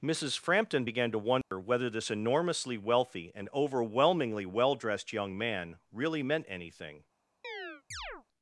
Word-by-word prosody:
Missus 150 -3 0
Frampton 180 - +3
began 120 0 0
to 110 - -1
wonder 120 -3 0
whether 125 +5 +1
this 110 -1 -4
enormously 125 +4 +1
wealthy 110 -5 0
and 100 0 -10
overwhelmingly 130 - +2
well 125 +8 +3
dressed 105 -3 -3
young 100 -3 -4
man 90 -7 -3
really 150 +7 -2
meant 155 +4 0
anything. 85 -5 -12
120 Hz, 130 wpm, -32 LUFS, 100-140 Hz, -, Frampton